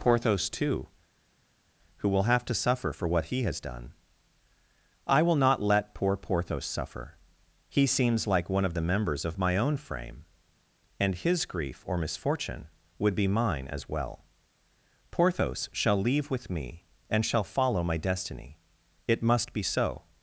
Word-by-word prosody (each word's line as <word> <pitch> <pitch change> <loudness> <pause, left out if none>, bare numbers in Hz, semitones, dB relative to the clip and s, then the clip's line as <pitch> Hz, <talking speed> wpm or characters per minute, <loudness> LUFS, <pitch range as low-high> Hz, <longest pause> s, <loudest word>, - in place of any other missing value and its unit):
Porthos, 115 -9 +3
too, - - -2 1.1
who 100 - +1
will 95 0 +3
have 120 +2 +4
to 120 - 0
suffer 125 +1 +1
for 85 - -4
what 85 -1 +1
he 130 0 -1
has - - -2
done. - - -10 1.1
I 135 +3 +5
will 170 0 +4
not 135 -4 +4
let 105 0 +2
poor 95 0 +1
Porthos 90 -2 -2
suffer. - - -6 0.5
He 140 -1 +4
seems 120 -4 +3
like 95 -3 +1
one 95 0 +2
of 90 -3 -1
the 85 -1 -1
members 90 -6 0
of 85 +2 -4
my 90 -1 +2
own 140 +9 +2
frame; 135 - -9 0.7
and 100 -1 +2
his 170 - +1
grief 75 -8 -6
or 90 - -2
misfortune 80 -1 -3 0.3
would 105 -1 +2
be 100 -1 +1
mine 95 - 0
as - - -7
well. - - -6 0.9
Porthos 180 +1 +1
shall 105 -3 +3
leave 135 +8 +1
with 130 -5 -3
me, 80 -1 -7 0.2
and 110 +1 +2
shall 110 -2 +2
follow 125 -7 +1
my 80 -1 0
destiny. 90 -5 -4 0.5
It 115 0 +2
must 120 0 +2
be - - -2
so." - - 0
100 Hz, 160 wpm, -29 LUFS, 85-120 Hz, 1.1 s, I